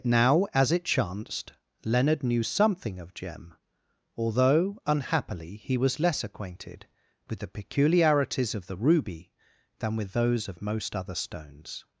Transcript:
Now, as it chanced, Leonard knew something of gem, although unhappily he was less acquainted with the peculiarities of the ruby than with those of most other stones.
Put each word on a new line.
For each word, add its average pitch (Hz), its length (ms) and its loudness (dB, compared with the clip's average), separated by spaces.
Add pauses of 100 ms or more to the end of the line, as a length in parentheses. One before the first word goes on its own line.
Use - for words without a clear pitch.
Now, 123 500 4
as 135 180 4
it 175 120 0
chanced, 101 680 -4 (320)
Leonard 131 380 2
knew 120 200 2
something 175 560 0
of 87 140 -12
gem, 85 420 -10 (640)
although 131 680 2
unhappily 123 720 -2
he 127 200 -2
was 131 220 0
less 165 240 0
acquainted 90 600 -12 (440)
with 107 100 -4
the 101 80 -6
peculiarities 143 1080 2
of 95 120 -6
the 92 100 -6
ruby 107 540 0 (480)
than 110 160 -2
with 104 180 -4
those 120 340 2
of 92 140 -10
most 104 340 -4
other 92 200 -4
stones. 73 680 -10 (160)